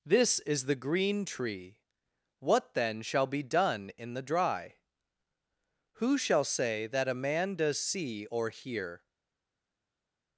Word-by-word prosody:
This 245 -4 +6
is 145 -3 -1
the 145 +1 +2
green 190 +10 0
tree; 105 - -6 0.6
what - - +2
then 110 -1 -1
shall 135 +4 +2
be 140 +2 -3
done 105 -6 +1
in 120 +1 -9
the 130 - -5
dry? 165 +7 -1 1.2
"Who 255 +5 +3
shall 255 - +3
say 110 -4 0
that 130 +3 0
a 130 - +1
man 150 +9 -1
does 155 -6 +1
see 125 - -2
or 115 -1 -1
hear? 110 -7 -7
135 Hz, 135 wpm, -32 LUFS, 115-160 Hz, 1.2 s, This